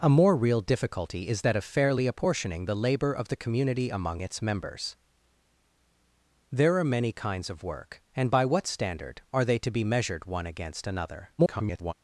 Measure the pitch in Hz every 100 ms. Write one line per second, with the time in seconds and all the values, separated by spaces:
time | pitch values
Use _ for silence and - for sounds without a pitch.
0 | 147 143 190 160 117 117 95 131 120 -
1 | 85 87 95 107 123 104 - 151 139 131
2 | 127 - - - 98 82 92 104 120 135
3 | 143 135 120 - 120 123 135 123 123 98
4 | 85 85 90 - 110 101 73 67 - -
5 | _ _ _ _ _ _ _ _ _ _
6 | _ _ _ _ _ 127 151 185 156 120
7 | 120 - 107 92 90 87 - 78 - -
8 | _ - 127 131 131 175 - - 101 82
9 | 69 - _ 131 120 117 127 113 107 123
10 | 113 82 92 90 85 82 82 - 104 95
11 | 82 78 92 - 170 - 104 87 85 -